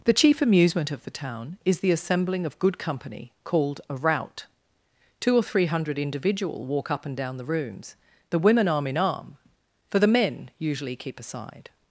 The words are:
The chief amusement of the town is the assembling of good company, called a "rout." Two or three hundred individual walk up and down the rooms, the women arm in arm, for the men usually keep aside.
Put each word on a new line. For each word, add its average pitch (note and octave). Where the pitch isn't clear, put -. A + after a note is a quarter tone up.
The A3+
chief D4
amusement F3
of C#3
the B2+
town B2+
is F3+
the F#3+
assembling F3+
of D3
good F#3
company, -
called C#3+
a C#3+
"rout." C#3
Two B3
or A#3+
three F#3
hundred D3+
individual D3
walk C#3
up D3
and C#3
down C3
the B2+
rooms, C3
the E3+
women G#3+
arm D3
in C3+
arm, E3
for G3+
the G#3
men G#3
usually C#3+
keep -
aside. B2